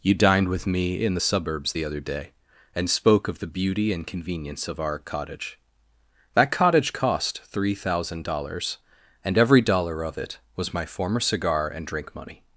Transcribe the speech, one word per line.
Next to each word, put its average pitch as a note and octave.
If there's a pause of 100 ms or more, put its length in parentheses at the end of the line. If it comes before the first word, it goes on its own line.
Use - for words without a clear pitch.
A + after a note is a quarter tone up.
You G2
dined F#2+
with F2+
me F2+
in G2
the F2+
suburbs D#2+
the D#2+
other D2+
day, C#2+ (420)
and F2
spoke G#2+
of F2
the F#2
beauty F#2
and E2+
convenience D#2+
of D#2+
our D2+
cottage. D2 (760)
That C#3
cottage E3
cost - (100)
three G2+
thousand F2
dollars, D#2+ (480)
and F#2+
every A#2+
dollar F2
of D#2+
it - (180)
was F2+
my E2
former G2
cigar D#2+
and D#2
drink D2+
money. - (140)